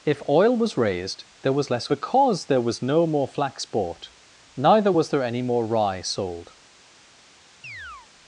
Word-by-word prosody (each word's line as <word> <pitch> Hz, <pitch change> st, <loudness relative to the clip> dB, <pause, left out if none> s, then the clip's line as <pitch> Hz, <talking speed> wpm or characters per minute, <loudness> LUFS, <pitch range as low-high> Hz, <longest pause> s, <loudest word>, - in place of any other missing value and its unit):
If 150 Hz, -2 st, -1 dB
oil 210 Hz, -, +5 dB
was 230 Hz, -5 st, -1 dB
raised, 95 Hz, -6 st, -2 dB, 0.2 s
there 135 Hz, -, +1 dB
was 140 Hz, 0 st, -2 dB
less 120 Hz, +1 st, -3 dB
because 230 Hz, -, +1 dB
there 135 Hz, -3 st, +3 dB
was 120 Hz, -1 st, -3 dB
no 155 Hz, +7 st, +2 dB
more 145 Hz, -4 st, 0 dB
flax 140 Hz, +1 st, -5 dB
bought, -, -, -6 dB, 0.4 s
neither 210 Hz, -2 st, +5 dB
was 160 Hz, -5 st, +1 dB
there 145 Hz, -3 st, 0 dB
any 120 Hz, 0 st, -3 dB
more 120 Hz, -1 st, -1 dB
rye 105 Hz, -4 st, -1 dB
sold. 85 Hz, 0 st, -6 dB
135 Hz, 150 wpm, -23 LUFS, 115-160 Hz, 0.4 s, oil